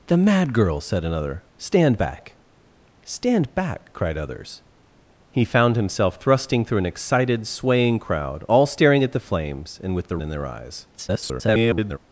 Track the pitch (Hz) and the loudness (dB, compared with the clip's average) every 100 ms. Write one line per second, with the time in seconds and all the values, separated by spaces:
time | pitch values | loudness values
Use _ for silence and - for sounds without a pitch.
0 | - 170 202 196 165 117 95 73 - 95 | 2 4 4 4 2 2 2 0 -2 -2
1 | 82 82 73 78 _ _ - 190 156 110 | -2 -2 -4 -6 _ _ 0 4 4 2
2 | 78 65 - _ _ _ _ _ _ _ | -2 -4 -20 _ _ _ _ _ _ _
3 | - - 247 233 139 - 185 92 - - | -12 -4 0 2 0 -2 -6 -8 -12 -6
4 | 85 78 69 - - - _ _ _ _ | -4 -4 -6 -10 -14 -18 _ _ _ _
5 | _ _ _ - 113 123 120 117 98 - | _ _ _ -2 2 4 4 2 -2 0
6 | 95 - 135 131 - 123 110 107 90 - | 0 0 0 0 2 -2 0 0 -2 -4
7 | - 127 127 117 110 - 127 123 120 113 | -2 0 2 -2 -4 -4 0 2 2 0
8 | - 80 71 76 - 117 143 - 151 143 | -2 -4 -4 -8 2 4 4 4 4 4
9 | 131 131 - 87 76 67 85 - 95 92 | 2 -2 -2 -4 -2 -8 -12 -10 -4 -4
10 | - 85 76 76 69 58 60 - - - | -4 -6 -4 -6 -8 -10 -14 -16 -18 -14
11 | - - - 64 110 107 117 110 104 71 | -6 -6 -4 -4 0 2 2 0 -4 -8
12 | _ | _